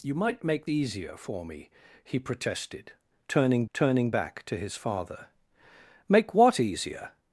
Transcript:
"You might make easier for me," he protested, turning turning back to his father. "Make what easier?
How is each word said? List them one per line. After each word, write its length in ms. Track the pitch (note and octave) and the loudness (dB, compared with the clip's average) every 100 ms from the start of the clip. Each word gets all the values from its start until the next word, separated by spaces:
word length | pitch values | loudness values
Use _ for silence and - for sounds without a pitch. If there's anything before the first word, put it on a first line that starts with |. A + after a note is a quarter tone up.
"You 120 | C#3 | -4
might 280 | C#3+ A3 A#3+ | -2 -2 -2
make 220 | D#3+ D3+ - | -2 -2 -2
easier 480 | D3+ C3+ G2+ D2+ D#2+ | -2 -2 -4 -10 -12
for 260 | - G2 | -8 -8
me," 240 | E2+ D2 - _ - - | -8 -12 -16 _ -20 -20
he 140 | - C3 | -6 -6
protested, 760 | - B2 A#2 F#2+ - - - - _ _ - | -4 -4 -4 -4 -8 -14 -16 -20 _ _ 0
turning 380 | D#3 C3 B2 A2+ | 2 4 4 0
turning 380 | - C#3+ B2+ A#2+ | 0 2 4 2
back 340 | A2+ D#2 - | 0 -4 -10
to 140 | - G#2 | -8 -8
his 180 | G2 - | -6 -6
father. 520 | A#2+ G2 F2 - - _ _ _ - - - _ _ | -6 -6 -6 -14 -18 _ _ _ -20 -20 -20 _ _
"Make 280 | G3+ A3 | 4 4
what 260 | F#3+ B3 - | 6 6 6
easier? 520 | A2 E2+ - - - _ _ | -2 -2 -8 -10 -14 _ _